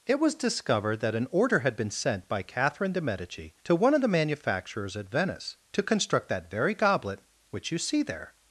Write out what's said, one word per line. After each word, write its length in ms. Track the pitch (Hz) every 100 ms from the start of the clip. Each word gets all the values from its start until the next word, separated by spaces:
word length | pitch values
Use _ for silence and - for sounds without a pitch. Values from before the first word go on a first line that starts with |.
| -
It 120 | 277
was 140 | 311
discovered 640 | - 240 - - 113 104 113
that 120 | 113
an 140 | 110 127
order 300 | 175 254 190
had 160 | 127
been 160 | 110 107
sent 360 | - 143 101 -
by 140 | 107
Catherine 500 | - - 139 - 196
de 100 | 185
Medici 520 | 147 95 90 - 80 _
to 120 | -
one 180 | 170 240
of 80 | 302
the 60 | 247
manufacturers 880 | 170 156 143 - 95 - - 98 101
at 120 | 95
Venice 480 | 131 180 - - - _
to 100 | -
construct 440 | - 214 - 127 -
that 200 | 95 85
very 240 | 104 151
goblet 460 | 214 101 98 101 98 _ _ _
which 200 | 101 -
you 60 | 170
see 240 | - 302
there. 320 | - 82 - _ _